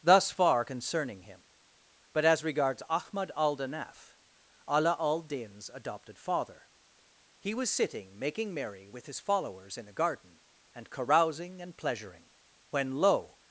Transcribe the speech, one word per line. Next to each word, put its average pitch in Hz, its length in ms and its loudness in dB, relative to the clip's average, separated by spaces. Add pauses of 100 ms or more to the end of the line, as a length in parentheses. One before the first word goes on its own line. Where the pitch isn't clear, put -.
Thus 185 280 8
far 139 340 4
concerning 127 600 -4
him; 92 220 -20 (680)
but 151 120 2
as 156 200 6
regards 139 440 0
Ahmad 190 460 -4
al 147 220 0
Danaf, 135 580 -10 (540)
Ala 156 300 4
al 160 240 0
Din's 117 500 -8
adopted 113 460 -12
father, 147 500 -4 (720)
he 208 160 -6
was 247 160 -2
sitting 101 480 -4
making 185 340 -4
merry 101 360 -8
with 107 180 -14
his 139 120 -12
followers 104 580 -4
in 110 100 -12
a 104 60 -20
garden, 139 480 -4 (340)
and 117 160 -14
carousing 160 720 0
and 175 160 -14
pleasuring 107 520 -6 (400)
when 135 280 -2
lo! 151 420 2 (120)